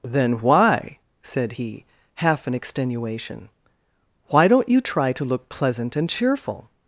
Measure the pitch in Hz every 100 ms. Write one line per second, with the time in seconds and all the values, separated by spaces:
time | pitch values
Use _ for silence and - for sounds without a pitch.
0 | 123 131 120 117 113 156 220 135 - -
1 | _ _ - 139 117 113 117 107 _ _
2 | _ - 165 151 - 123 - - 127 120
3 | 117 113 - - - _ _ _ _ _
4 | _ _ _ 147 180 262 - 254 - -
5 | 135 127 131 127 _ - 135 113 120 147
6 | 165 - 247 269 - 104 - _